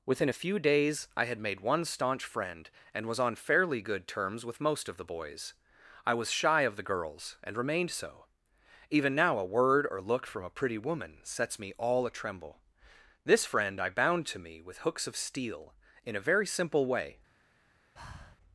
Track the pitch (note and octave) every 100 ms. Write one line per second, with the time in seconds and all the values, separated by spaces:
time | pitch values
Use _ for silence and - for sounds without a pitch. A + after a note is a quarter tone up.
0 | - B2+ D3 - E3+ G#3 D3 D3 D3 D3+
1 | - - A#2 A2+ G#2+ F#2+ G2+ D#3 E3 -
2 | B2+ C3 - A#2 F#2 E2 D#2+ - - G#2+
3 | A2 A#2 B2 A2 - D#3 F#3 B2+ G2+ G2
4 | - - F#2+ A2+ A#2 - D3 D3+ - F2+
5 | F2 E2+ D#2 D2 - - _ _ - -
6 | - A#2 A2+ - D#3+ D#3 B2+ G#2 F#2+ F#2
7 | D#2+ D2+ - - - G#2 C3 E3 F3 -
8 | E2 - - _ _ _ _ - - D3+
9 | C#3 C3+ E3+ A#2+ F#2 A2 C3 C#3 C#3 G2
10 | F#2+ B2+ - G#2+ F2+ - C3 A2 C3+ E3
11 | E2+ D#2 - - A#2 - G2 - A#2 B2
12 | A#2+ - A2+ F#2+ D#2 - _ _ - -
13 | - _ C#3 A3+ - A#2 G2+ G2 F#2 F#2+
14 | C#3+ F3 D3 G2 E2+ E2 F2 - D#3+ -
15 | - - - C#3+ A#2+ D#2 D#2 _ _ -
16 | B2 G#2 A2+ G3 G3 - F3 D3+ B2+ A#2+
17 | D2 - _ _ _ _ _ _ _ -
18 | - - - - _